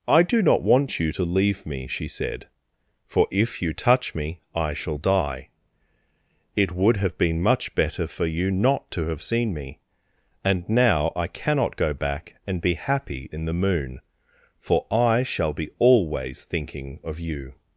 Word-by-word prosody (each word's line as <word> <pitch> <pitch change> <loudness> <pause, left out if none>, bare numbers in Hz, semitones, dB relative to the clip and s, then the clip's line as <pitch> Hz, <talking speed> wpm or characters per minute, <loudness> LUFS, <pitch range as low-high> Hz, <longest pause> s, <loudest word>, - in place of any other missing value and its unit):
"I 165 - +7
do 225 +6 +2
not 185 - +4
want 135 +2 +3
you 80 -1 +1
to 90 - -1
leave 95 +3 +1
me," 65 -4 -5
she - - -4
said, - - -4 0.6
"for - - +2
if 105 +5 0
you 85 -3 -1
touch 125 +7 +3
me 80 +2 -5
I 80 -2 -1
shall 75 +1 -4
die. 75 -6 0 1.1
It 100 -3 +2
would 100 +5 +3
have 95 -5 -2
been 85 0 +1
much - - +2
better - - 0
for - - -3
you 85 +4 -1
not 125 +9 +1
to 80 -2 -2
have 80 -1 -4
seen 115 -4 0
me; 70 -3 -8 0.6
and 95 -3 +1
now 110 -10 +4
I 85 -1 -1
cannot 150 +5 -1
go 75 - 0
back 70 +4 -5
and 90 -4 -3
be 90 -1 +2
happy 80 - -3
in 80 +1 -5
the 80 - -2
Moon, 85 -9 -1 0.6
for - - 0
I 120 +2 +4
shall 80 - -1
be 80 0 -6
always 95 - +3
thinking 70 -4 -6
of 80 +1 -6
you." 75 -6 -6
85 Hz, 170 wpm, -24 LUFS, 75-105 Hz, 1.1 s, I